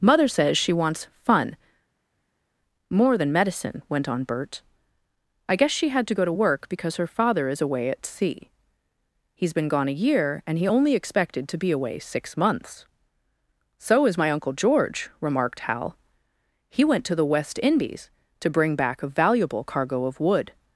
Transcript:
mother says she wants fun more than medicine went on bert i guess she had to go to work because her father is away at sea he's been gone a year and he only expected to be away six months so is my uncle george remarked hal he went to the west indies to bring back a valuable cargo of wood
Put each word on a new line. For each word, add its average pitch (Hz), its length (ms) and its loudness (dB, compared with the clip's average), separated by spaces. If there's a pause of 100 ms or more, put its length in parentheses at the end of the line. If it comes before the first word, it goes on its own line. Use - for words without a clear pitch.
mother 285 240 6
says 147 300 2
she - 160 0
wants 160 400 -2
fun - 420 2 (1300)
more 240 260 4
than 151 160 0
medicine 180 600 0
went 143 180 -2
on 127 140 -2
bert 127 400 -8 (840)
i 190 80 0
guess 285 160 4
she - 180 -2
had 254 180 0
to 220 80 -2
go 185 100 2
to 170 80 -2
work 170 380 0
because 170 280 -6
her 170 120 -2
father 208 400 0
is 139 120 -4
away 131 300 0
at - 160 -6
sea - 460 -6 (840)
he's 170 180 -4
been 156 160 -2
gone 143 200 0
a 139 120 -4
year 165 460 0
and 165 140 -2
he 185 80 0
only 269 280 2
expected 170 540 -2
to 160 100 -6
be 180 120 -2
away 131 300 -2
six - 360 -8
months 165 480 -2 (920)
so 262 260 4
is 185 140 2
my 156 120 2
uncle 147 220 -2
george - 560 0 (140)
remarked 131 380 -2
hal - 360 -6 (720)
he - 160 0
went 277 220 0
to 175 100 -2
the 160 100 2
west 147 360 -2
indies 269 480 -2 (300)
to 170 100 -2
bring 156 260 2
back 131 260 -2
a 143 60 -6
valuable 160 560 2
cargo 131 420 -2
of 131 140 -6
wood 160 320 0 (240)